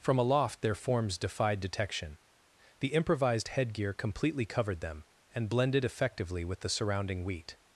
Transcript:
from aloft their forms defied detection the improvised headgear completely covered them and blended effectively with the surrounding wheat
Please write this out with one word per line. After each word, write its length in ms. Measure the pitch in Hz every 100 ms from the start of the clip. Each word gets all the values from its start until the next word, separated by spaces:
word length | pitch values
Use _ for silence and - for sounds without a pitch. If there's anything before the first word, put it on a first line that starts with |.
from 160 | - 131
aloft 460 | 120 143 123 -
their 100 | 110
forms 460 | 101 - 123 110 90
defied 400 | 98 - 107 104
detection 580 | 92 - 101 - 78 73 _ _ _ _ - _
the 80 | 135
improvised 640 | 151 165 151 131 117 -
headgear 440 | - 123 107 101
completely 540 | 98 110 - 147 151 113
covered 340 | - 107 85
them 240 | 80 78 - _ _
and 180 | 123 107
blended 380 | 120 131 135
effectively 580 | 120 - 131 - 87 90
with 180 | 85 90
the 80 | 92
surrounding 540 | - 104 101 98 92
wheat 340 | 90 87 - - _